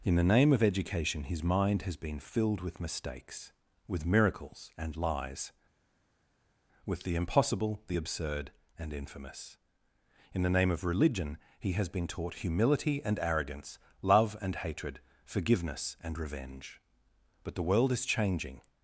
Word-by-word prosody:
In 90 -4 +3
the 85 +2 +5
name 135 +7 +8
of 125 -5 +5
education 85 -7 +1
his 80 +3 -5
mind 100 +2 +2
has 90 -4 -4
been 75 -1 -7
filled 110 +3 0
with 90 -1 -7
mistakes, 85 -1 -7 0.4
with 85 -2 -4
miracles, 105 +2 +2
and 80 0 -6
lies, 70 -5 -3 1.3
with - - -4
the 90 -2 -3
impossible, 105 +3 +2
the 90 - -2
absurd 75 -3 -3 0.3
and 80 -2 -8
infamous. 70 -1 -10 0.8
In 95 - -1
the 90 - +2
name 95 0 +5
of 85 +1 -2
religion 90 - +2 0.2
he 95 - -2
has 95 0 0
been 90 -1 -4
taught 85 +1 -6
humility 140 - +2
and 105 -4 -1
arrogance, 75 -4 -3 0.2
love 110 0 +6
and 95 -1 -3
hatred, 80 -5 -6 0.2
forgiveness 85 - 0
and 80 0 -6
revenge. 70 -3 -9 0.6
But - - -8
the 90 - -2
world 115 +9 +4
is 125 +1 0
changing. 95 - 0
90 Hz, 145 wpm, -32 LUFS, 80-105 Hz, 1.3 s, name